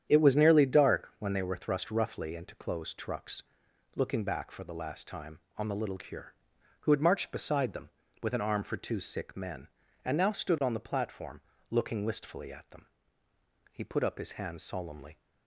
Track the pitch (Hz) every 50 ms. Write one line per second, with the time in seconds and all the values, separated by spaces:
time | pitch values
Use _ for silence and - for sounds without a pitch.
0 | _ _ 143 156 156 143 127 143 151 160 160 156 143 131 127 151 143 127 95 -
1 | - - _ _ 107 101 98 98 95 90 92 - - - 98 92 - - 110 110
2 | 110 - - - 82 78 82 82 90 - - _ - 113 90 82 80 - - -
3 | - - 80 - _ - - - - _ _ _ _ _ _ _ _ _ _ -
4 | 135 - - 113 101 98 87 78 71 - - - 90 82 82 82 82 78 73 -
5 | - - - 85 76 76 80 - _ _ _ - 107 107 101 104 107 98 95 92
6 | - - 98 80 - - _ _ _ _ _ _ _ _ _ _ - 151 147 135
7 | 147 170 196 - - - - 160 - - 151 143 139 110 85 71 71 - _ _
8 | _ _ _ _ - 110 117 117 104 107 107 104 98 - 113 92 - - 117 101
9 | - - - - - - - 95 95 92 80 65 67 - _ _ _ _ _ _
10 | _ - 135 160 185 208 208 - - - 170 147 139 127 117 110 - - - 135
11 | 123 - - - 82 71 69 - _ _ _ _ _ _ 117 117 113 - 120 104
12 | 104 110 107 - - - - 67 73 69 69 76 - _ - - - _ _ _
13 | _ _ _ _ _ _ _ _ _ _ _ _ _ _ _ - 107 _ - 147
14 | 127 98 - - 90 - - - 101 87 85 82 - - - 92 90 82 76 73
15 | 69 73 76 _ _ _ _ _ _